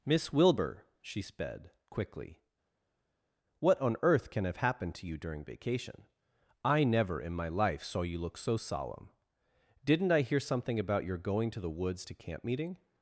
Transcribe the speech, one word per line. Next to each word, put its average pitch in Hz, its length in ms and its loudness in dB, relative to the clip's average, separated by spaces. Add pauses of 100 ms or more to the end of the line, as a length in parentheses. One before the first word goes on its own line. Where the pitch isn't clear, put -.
"Miss 156 300 0
Wilbur," 139 520 4 (160)
she - 200 -6
sped, - 520 -8 (180)
quickly, - 520 -8 (1160)
"what 170 240 4
on 120 200 2
earth - 280 4
can 101 160 0
have 90 100 -2
happened 101 380 -2
to - 120 -12
you 80 120 -6
during 76 260 -6
vacation? - 640 -8 (580)
I 147 200 4
never 110 360 4
in 85 140 -6
my 85 160 -2
life 90 340 0
saw - 160 -4
you 87 180 -2
look 85 200 -6
so 117 180 0
solemn. - 540 -6 (720)
Didn't 165 280 4
I 156 100 6
hear 139 180 2
something 123 400 -2
about 101 240 0
your 90 140 -2
going 104 320 0
to 110 100 -8
the 87 100 -2
woods 90 360 -2
to - 100 -12
camp - 300 -10
meeting? 151 340 -4 (240)